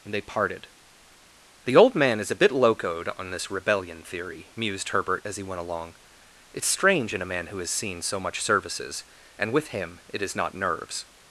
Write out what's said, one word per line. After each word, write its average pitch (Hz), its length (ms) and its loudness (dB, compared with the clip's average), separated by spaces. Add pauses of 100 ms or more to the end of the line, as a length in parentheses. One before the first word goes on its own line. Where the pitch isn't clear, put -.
and 104 100 -8
they 104 80 -2
parted. 95 460 -2 (960)
"The 127 100 2
old 214 180 10
man 131 260 4
is 104 120 -4
a - 40 0
bit - 160 6
locoed 110 680 2
on 92 140 -8
this - 200 -6
rebellion 92 520 0
theory," 87 520 -10
mused 104 340 -4
Herbert 92 360 0
as 101 120 -8
he 101 60 -8
went 92 180 -6
along. 85 340 -8 (580)
"It's 139 140 -4
strange 165 460 2
in 98 80 -4
a 90 40 -4
man 90 220 -4
who 92 120 -8
has 87 100 -6
seen 90 320 -4
so 98 180 -4
much 92 220 -4
services, - 640 -2 (320)
and 107 160 -2
with 151 140 0
him 87 400 -8
it - 140 -6
is 95 140 -4
not 92 200 -2
'nerves.'" - 500 -4 (240)